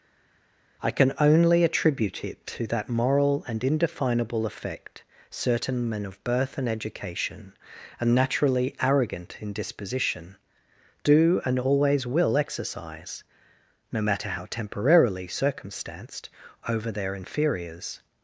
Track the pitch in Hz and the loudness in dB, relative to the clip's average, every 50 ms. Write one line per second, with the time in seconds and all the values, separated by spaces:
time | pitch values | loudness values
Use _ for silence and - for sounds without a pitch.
0 | _ _ _ _ _ _ _ _ _ _ _ _ _ _ _ _ - 117 - - | _ _ _ _ _ _ _ _ _ _ _ _ _ _ _ _ -4 -2 4 4
1 | 139 131 - - 151 147 156 165 170 170 170 170 170 165 - - - 160 139 123 | 4 4 4 4 4 6 6 6 6 6 6 4 4 2 0 2 2 2 2 2
2 | 113 95 - - - 98 80 _ _ - - - 120 110 120 110 - - 120 117 | -2 -2 -2 -6 -8 -8 -8 _ _ -14 -6 -6 -4 -2 -2 -4 -2 -2 0 0
3 | 117 131 139 143 143 143 143 147 - - 113 110 127 131 151 151 170 - - - | 2 2 2 2 2 2 0 -2 -2 -4 -4 -2 0 0 2 2 0 -2 0 -2
4 | 139 127 120 120 117 113 120 113 110 104 - - - 98 82 - _ - _ - | 0 0 2 0 -2 -2 -2 -2 -2 -2 -4 -6 -8 -8 -8 -8 _ -20 _ -20
5 | - _ _ - - _ - - - 131 120 113 - - 131 123 123 117 110 107 | -20 _ _ -20 -20 _ -12 -4 0 0 0 0 0 -2 -2 -2 -2 -2 -2 -2
6 | 101 98 92 _ _ 120 120 127 135 131 - - 131 120 113 110 - 110 _ - | -4 -6 -8 _ _ -2 0 0 0 -2 -2 -2 -2 -2 -2 -2 -4 -8 _ -6
7 | - 92 87 - - - 87 90 95 95 _ _ - - - - - - - - | -8 -8 -4 -4 -6 -6 -6 -12 -14 -16 _ _ -20 -20 -20 -20 -20 -20 -6 0
8 | 120 117 120 127 135 135 - - 151 135 127 127 127 131 - - - 131 139 143 | 2 4 4 4 4 2 2 2 2 2 4 2 0 -2 -2 0 2 4 4 4
9 | 123 - 92 87 90 - - - 110 104 98 - 98 - - - 98 95 120 131 | 2 0 -2 -10 -10 -12 -12 -8 -6 -4 -4 -4 -6 -6 -8 -10 -8 -6 -4 -2
10 | - - - 87 85 90 98 _ _ _ _ _ _ _ _ _ _ _ _ _ | -2 -4 -4 -6 -10 -14 -16 _ _ _ _ _ _ _ _ _ _ _ _ _
11 | _ 147 147 156 165 165 180 190 - 131 127 127 123 135 143 139 143 143 143 139 | _ 6 6 6 6 4 2 2 0 0 0 0 2 2 4 4 4 2 2 0
12 | 123 123 127 165 170 117 117 143 143 - - - 107 - - 87 85 80 80 80 | 0 0 0 2 2 4 2 2 0 -2 -4 -8 -6 -6 -8 -8 -10 -10 -12 -12
13 | 87 - - - - _ _ _ _ _ _ _ _ _ _ _ _ _ - 110 | -12 -14 -14 -14 -16 _ _ _ _ _ _ _ _ _ _ _ _ _ -2 0
14 | 107 107 101 - - 101 90 - 92 - - 117 110 101 - 104 107 135 165 175 | 2 2 0 0 -2 -6 -6 -6 -8 -8 -6 -6 -6 -6 -4 -2 2 6 6 6
15 | 135 110 92 92 92 92 - - 135 143 139 - - 101 - - - - 80 90 | 6 4 0 -4 -8 -8 -4 -2 -2 -2 -2 -4 -12 -12 -12 -10 -12 -10 -10 -12
16 | 104 - - - - - _ - - - - _ - - 117 110 107 117 101 104 | -12 -12 -14 -16 -16 -16 _ -20 -20 -20 -20 _ -4 -4 -4 -2 -2 -4 -4 -2
17 | 98 95 98 98 92 - - 147 151 151 113 90 87 85 80 85 - - - - | -4 -4 -4 -6 -8 -6 -2 0 0 0 0 -2 -6 -8 -10 -10 -12 -12 -12 -14
18 | _ _ _ _ | _ _ _ _